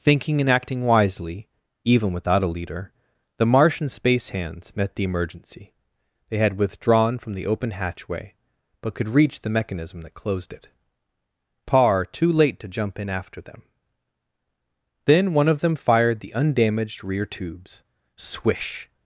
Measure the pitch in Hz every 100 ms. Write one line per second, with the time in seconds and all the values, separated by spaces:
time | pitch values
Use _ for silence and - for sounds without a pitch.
0 | - 147 - 151 135 127 - 127 123 113
1 | 101 92 82 92 - _ _ _ 117 120
2 | 104 90 90 95 92 85 85 85 95 _
3 | _ _ _ _ 113 131 160 - 147 -
4 | 123 123 - 95 82 82 - - 101 -
5 | 95 87 87 85 - - 101 _ _ _
6 | _ _ _ 107 107 98 101 - - 113
7 | 113 123 - 95 95 107 117 95 90 -
8 | - 85 - _ _ _ _ _ 113 -
9 | 107 131 151 - 110 110 110 90 82 87
10 | 80 - 107 95 - - - _ _ _
11 | _ _ _ _ _ _ - 131 120 95
12 | 90 - 170 160 147 95 98 104 104 -
13 | 101 92 - - - - _ _ _ _
14 | _ _ _ _ _ _ _ _ _ _
15 | - 160 196 151 147 151 170 160 - 113
16 | 117 113 - 113 151 127 110 107 110 -
17 | 95 98 107 - 90 87 95 - _ _
18 | _ - - - 113 - - - - _